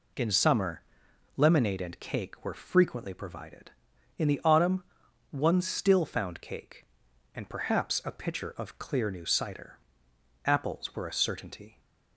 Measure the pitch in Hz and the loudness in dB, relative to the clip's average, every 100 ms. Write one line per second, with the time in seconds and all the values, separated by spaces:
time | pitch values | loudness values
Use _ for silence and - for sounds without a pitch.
0 | _ - 117 98 160 120 92 80 _ _ | _ -4 -2 2 4 4 0 -6 _ _
1 | _ _ _ - 151 165 110 95 90 85 | _ _ _ 2 4 6 2 0 -6 -8
2 | - 127 95 - 101 87 - 180 175 120 | -6 -6 -6 -8 -10 -10 2 4 4 0
3 | 101 92 92 85 80 - - _ _ _ | -8 -8 -10 -10 -14 -16 -20 _ _ _
4 | _ - 147 147 160 156 175 185 _ _ | _ -2 0 4 6 6 4 0 _ _
5 | _ _ _ 139 156 180 175 - 196 190 | _ _ _ 0 2 2 0 -2 4 4
6 | 156 120 95 85 - 95 - - _ _ | 2 -2 -4 -8 -10 -10 -12 -20 _ _
7 | _ _ _ - 104 - - 214 - - | _ _ _ -14 -10 -8 -2 -2 -2 -6
8 | 143 - - - 85 - 110 - - 135 | -8 -6 -6 -6 -8 -8 -10 -12 -4 -2
9 | 107 92 82 - 110 - - - _ _ | -2 -4 -4 -4 -4 -10 -16 -20 _ _
10 | _ _ _ _ - 143 98 80 - - | _ _ _ _ -2 0 -2 -6 -8 -8
11 | 87 - - 92 92 - 104 _ _ _ | -8 -4 -4 -4 -10 -16 -18 _ _ _
12 | _ | _